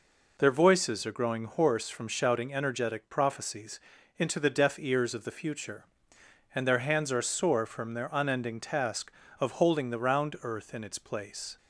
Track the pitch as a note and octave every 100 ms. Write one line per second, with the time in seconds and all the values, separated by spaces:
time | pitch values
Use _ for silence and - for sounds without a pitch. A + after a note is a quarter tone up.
0 | _ _ _ - C#3 C3 F3+ F#3 - G#2+
1 | A2+ G#2 A#2+ A2+ A2+ - D#3+ A2 - -
2 | A2+ - B2+ A#2+ B2+ C#3 C#3+ B2 A#2 A2
3 | _ - C#3 - - G#2+ A2 - - -
4 | _ - E3 - D3 B2+ C#3+ - D3+ B2+
5 | A#2+ D3 A2 - D#3+ D3 - G#2 _ _
6 | _ - - _ _ C3+ C3 B2 C3 D#3
7 | D3 B2 - - F3+ B2 A2 - A2+ A#2
8 | C3 D3 C#3+ B2+ A#2+ A2+ - D3+ A#2+ G2+
9 | - - - - C3 - E3+ D#3 B2 A#2
10 | B2 C#3 D3+ - B2 A2 - A#2+ G#2 -
11 | - A2 G2+ - - -